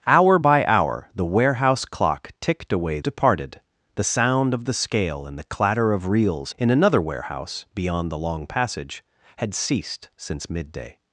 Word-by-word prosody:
Hour 185 +2 +8
by 145 -2 +5
hour - - +1
the 90 - -3
warehouse 130 +6 +2
clock - - -2
ticked 165 -8 -3
away 80 -6 -2
departed; 70 -1 0 0.4
the - - -2
sound 130 +2 +2
of 120 -2 -3
the 130 -2 -2
scale 85 -14 -2
and 70 0 -12
the 75 - -14
clatter 105 +2 +1
of 90 -2 -3
reels 100 -9 0
in 120 -1 +2
another 155 - +5
warehouse 80 -3 -7
beyond 85 -4 -3
the 80 - -6
long 80 -2 -6
passage, 100 - -4 0.3
had - - -5
ceased - - -3
since 75 0 -9
midday. 80 -2 -9
100 Hz, 160 wpm, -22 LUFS, 80-125 Hz, 0.4 s, Hour